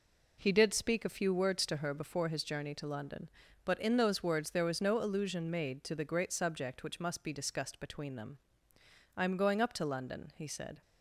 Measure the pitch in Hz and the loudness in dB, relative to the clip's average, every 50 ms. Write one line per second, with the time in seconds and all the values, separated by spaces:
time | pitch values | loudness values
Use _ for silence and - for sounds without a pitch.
0 | _ _ _ _ _ _ _ - - 202 180 202 220 202 - - - - 233 214 | _ _ _ _ _ _ _ 0 2 6 8 8 6 6 6 0 2 2 0 2
1 | - 185 - - 202 190 185 175 190 190 190 - - - 170 143 151 147 139 147 | 0 -6 -4 0 2 2 4 4 4 2 2 2 0 0 0 -2 -2 -4 -4 -4
2 | 156 - - 180 165 160 160 151 - - 156 147 147 147 147 - - 147 143 143 | -6 -4 0 0 0 0 0 -2 -2 -2 -4 -4 -4 -6 -6 -6 -6 -4 -4 -4
3 | 143 139 - - - - - - - - - _ _ - 180 - - 220 240 247 | -4 -6 -8 -10 -10 -12 -16 -20 -20 -20 -20 _ _ -2 0 2 2 2 4 6
4 | 233 208 196 - - 180 160 156 151 - - 180 170 170 165 - 196 202 214 240 | 6 4 4 2 0 2 2 2 0 0 0 0 2 2 0 2 2 2 2 2
5 | 208 208 190 196 202 190 175 175 165 165 170 170 156 131 131 143 - - 165 147 | 0 0 0 0 -2 -2 -2 -4 -2 -2 -2 -2 -2 -2 -4 -8 -6 -6 -4 -4
6 | 151 - 160 170 185 - - - 185 170 160 - 139 127 135 - - 151 - - | -2 -2 0 0 0 0 -2 -2 -2 -2 -2 -2 -6 -6 -6 -8 -10 -10 -8 -4
7 | 170 175 - - _ 160 147 143 139 - - 151 - - - _ 147 - - - | -4 -4 -4 -4 _ -6 -6 -4 -6 -4 -4 -4 -4 -4 -8 _ -12 -10 -8 -8
8 | 147 143 131 120 107 104 143 - _ _ _ _ _ _ _ - - - - - | -8 -8 -8 -8 -10 -10 -12 -16 _ _ _ _ _ _ _ -20 -20 -20 -20 -20
9 | - _ _ - 185 185 190 180 202 202 202 208 233 233 - - 170 147 135 131 | -20 _ _ 0 0 0 2 4 4 4 6 4 2 2 2 -2 -2 0 0 -2
10 | 127 127 - - - 151 - - 160 143 - - - - - 156 _ _ _ _ | -4 -6 -8 -8 -10 -14 -12 -12 -10 -10 -8 -8 -8 -10 -10 -14 _ _ _ _